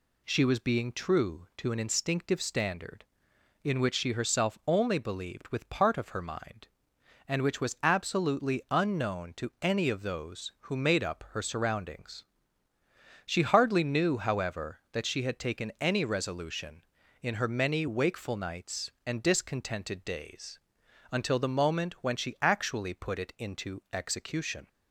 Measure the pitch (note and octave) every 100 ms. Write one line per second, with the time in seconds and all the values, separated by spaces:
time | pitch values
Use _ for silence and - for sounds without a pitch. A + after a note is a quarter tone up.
0 | _ _ - - B2+ B2 - A#2+ A#2+ -
1 | - F#3 G2+ E2 F2 - B2 A2+ A2 -
2 | - F3 - F3+ - B2+ G#2 F2 - -
3 | - _ _ _ _ _ D3 C3 B2+ -
4 | C3 A2+ A#2 - A2 - - F3+ A#3+ F3
5 | A2 F#2+ F2+ - - B2 - - F#3+ C#3+
6 | A2+ G2 E2+ D#2 - - - _ _ _
7 | _ - - C3+ C#3 - B2 - D#3 F#3+
8 | - G3 E3+ C#3 C3+ C3+ - D#3 G3+ F#3
9 | A2+ F2+ F2 - B2 _ E3+ G3 D3+ G2+
10 | G#2 F2 D#2 F2+ - _ - C3 C#3+ E3+
11 | E2+ D#2+ - A2 - A#2 A2+ G#2+ E2+ D#2
12 | - - _ _ _ _ _ _ _ _
13 | - - - - D3 G#3 A#3+ F#3+ D3 C#3+
14 | F3 B2 G#2+ G#2 F2+ E2+ D#2 - _ A#2
15 | - C#3 B2+ A#2+ B2+ A2+ A2 - D#3+ G3+
16 | C3 G2+ G2 F2 E2 - D2+ E2 _ _
17 | _ _ B2 G#2+ A#2+ A#2+ C3+ D#3 D#3 A2
18 | D#3 - - A2 F2+ F2 - - - _
19 | - A#2+ - - - C3 - G#2+ - F#2+
20 | - E2 D2+ - - - _ _ _ -
21 | - B2+ - B2+ C3 C3 D3 E3 F3 -
22 | C3 A#2+ B2+ - D#3 G3+ - A#2 F#2 F2
23 | - F#2 F#2 - G#2+ F#2 G2 F#2+ _ F#2+
24 | - F#2 - D#3 - E2+ - _ _